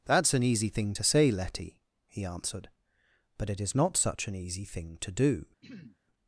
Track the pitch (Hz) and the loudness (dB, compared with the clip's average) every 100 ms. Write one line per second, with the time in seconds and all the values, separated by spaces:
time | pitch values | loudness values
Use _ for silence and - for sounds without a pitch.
0 | - 156 165 135 123 113 107 117 104 101 | 4 4 4 4 4 2 0 -2 -2 0
1 | 104 147 147 98 90 - 85 _ _ _ | 2 6 6 4 -4 -6 -10 _ _ _
2 | _ - 95 87 - 95 - _ _ _ | _ -8 -8 -6 -8 -10 -14 _ _ _
3 | _ _ _ - 104 98 104 127 180 - | _ _ _ -8 -6 -4 -2 2 2 2
4 | - - - 95 90 92 101 92 82 85 | 0 -2 -8 -8 -8 -8 -8 -10 -10 -10
5 | - 92 143 95 - _ - 208 151 _ | -8 2 2 2 -6 _ -20 -18 -20 _
6 | _ _ | _ _